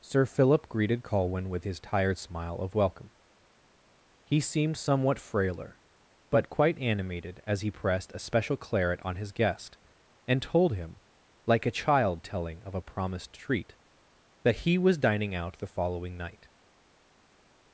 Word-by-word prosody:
Sir 135 -1 +3
Philip 140 +5 +4
greeted 115 +2 0
Colwyn 95 -3 -1
with 90 -1 -5
his 95 -5 -5
tired 95 -1 0
smile 85 -2 -8
of 95 0 -6
welcome. 100 -4 0 1.1
He 150 +1 +2
seemed 155 +1 0
somewhat 135 -1 +2
frailer, 95 -5 -3 0.5
but - - +3
quite 155 +2 +3
animated 95 - -3
as 105 -1 -1
he 105 -1 -2
pressed 95 -1 -2
a - - -10
special 115 +4 0
claret 90 -7 0
on 95 -1 -5
his 100 +1 -8
guest 105 -2 -1 0.5
and 125 +1 +3
told 170 - +3
him, 85 -3 -10 0.5
like 115 0 +4
a 120 - +2
child 120 - +3
telling 85 -1 -7
of 95 0 -10
a 95 - -3
promised 95 -2 -6
treat, - - -4 0.7
that - - +3
he 175 +1 +5
was 185 -1 +5
dining 105 -6 +2
out 85 +1 -6
the 100 - -7
following 90 -1 -4
night. 85 -1 -11
100 Hz, 150 wpm, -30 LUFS, 90-125 Hz, 1.1 s, he